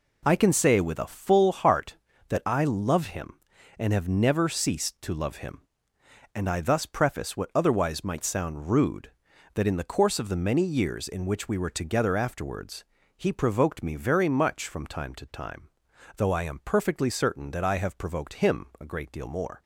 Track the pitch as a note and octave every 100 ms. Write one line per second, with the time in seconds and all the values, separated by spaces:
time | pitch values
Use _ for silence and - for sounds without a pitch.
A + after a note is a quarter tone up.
0 | _ _ C#3+ F3 G#3 D3+ D#3 G#2+ E2 D#2
1 | - - - G3 F#3+ - D#3+ D#2 - -
2 | _ _ _ - - B2+ D3+ G2+ G#2 E3+
3 | B2 D#2+ - - _ _ - - A2 G#2
4 | F2 F#2+ A#2+ D3+ E3 - - E2 - _
5 | - D#2+ D2+ - - - _ _ _ _
6 | _ - - G#2 F#2+ F2 D#2+ D#3 - -
7 | D3 - - - F#2 C#3 E3+ G#2+ E2 D#2
8 | G2 E2 - G2 E2+ D2+ D2+ B2+ G2 G1+
9 | - _ _ _ - - G#2 F2+ E2+ -
10 | G3+ - G#2 F2 F#2 C3+ F#3 C#3+ E2+ A#1
11 | - F#2 F#2 G2+ - G2 F2 - D#2+ A2+
12 | A2 F#2+ B2 - C#2+ G#1 G1+ - _ _
13 | _ _ - - B2 G#2 D3+ - E2 D2+
14 | D2+ F3 F3+ C3 D#3 - - D#2+ C#2+ -
15 | C2+ C2 C#2+ - A1+ - E2 _ _ _
16 | - - G2 F2 E2 C#2+ - G#3 G3 E3+
17 | C3 - C3+ - C#2+ E2+ F#2 G2 F#2+ -
18 | F2 E2+ C#2+ - G3+ A#1 - - D#2 E2
19 | - D#2 B1 E2 D#2+ -